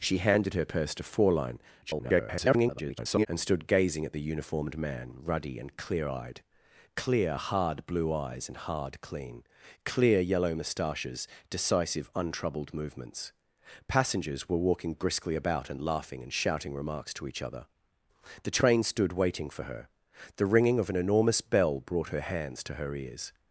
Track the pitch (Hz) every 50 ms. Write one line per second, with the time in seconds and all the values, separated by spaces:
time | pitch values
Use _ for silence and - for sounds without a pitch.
0 | - - 95 90 90 107 101 107 98 98 - 87 76 - - 87 76 71 - -
1 | - - - - 107 95 85 78 69 62 60 - - - - _ _ - 78 76
2 | 60 64 90 87 - - - 87 - - - 120 117 123 - - 80 69 64 -
3 | 58 - - 104 107 - 85 85 - - 98 82 73 - 101 95 95 90 76 78
4 | 78 - - 76 76 78 78 76 71 - - 78 76 76 71 78 78 73 67 62
5 | 64 62 62 64 71 85 82 80 73 73 65 57 65 69 _ - - - 98 82
6 | 76 71 65 64 60 62 - - _ _ _ _ _ _ _ - - _ _ -
7 | - 131 127 120 95 80 71 67 - - 101 98 90 80 76 69 - - 87 85
8 | 82 80 80 78 71 64 60 64 - - - - - - 82 76 69 67 - -
9 | - - - 76 67 62 60 58 - _ _ _ - - - _ _ - - 131
10 | 123 120 107 95 92 90 95 90 90 85 82 80 - - - - 87 78 73 -
11 | - 65 62 64 - - - - _ _ - 87 - - 110 87 85 - - 80
12 | 69 - _ 92 87 82 80 - - 82 71 76 73 67 - 76 76 73 - 65
13 | 62 57 - - - - _ _ _ _ _ _ _ - - - _ - - 135
14 | 127 - - 98 76 76 69 67 - - 90 85 90 92 87 - - 82 80 -
15 | - 90 - - - 87 80 80 71 87 82 69 64 - 71 67 73 80 80 78
16 | 71 - 69 64 60 65 - - - 98 82 78 - 76 71 69 73 76 76 73
17 | 69 - - - 78 67 64 - 69 60 60 60 62 _ _ _ _ _ _ _
18 | _ _ _ _ _ - - - - 104 - - - 127 117 117 110 - - -
19 | 101 85 90 90 92 90 - - 80 71 - - 67 67 60 57 57 _ _ _
20 | _ _ _ - - - _ - 104 95 107 113 120 120 123 120 95 95 92 92
21 | 90 95 104 110 110 117 110 - - _ - 101 90 78 71 67 - - 87 85
22 | 78 - - 73 71 - 92 82 76 69 62 - - - 71 76 76 71 71 69
23 | 67 62 60 62 - - _ _ _ _